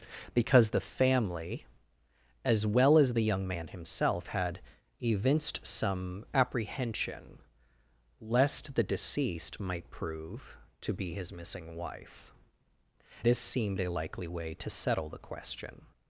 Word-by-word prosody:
Because 120 -1 +5
the - - -1
family 100 - -2 0.8
as 110 -2 +2
well 125 +8 +5
as 135 -5 +4
the 115 -1 0
young 95 -3 -2
man 85 -3 -6
himself 85 0 0
had 90 -2 -4 0.4
evinced 130 +7 +1
some 95 0 +2
apprehension 125 -2 -3 0.8
lest 130 +4 +1
the - - +2
deceased 100 - +2
might 90 -4 -7
prove 80 0 -10 0.2
to - - -3
be 90 -3 -7
his 90 -1 -7
missing 85 -1 -5
wife, 85 +1 -12 0.9
this 120 0 +6
seemed 105 -7 +4
a 90 -1 -2
likely 85 +1 -6
way 85 -2 -8
to 90 - -5
settle 75 - +3
the - - -13
question." - - -7
100 Hz, 125 wpm, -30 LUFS, 85-120 Hz, 0.9 s, this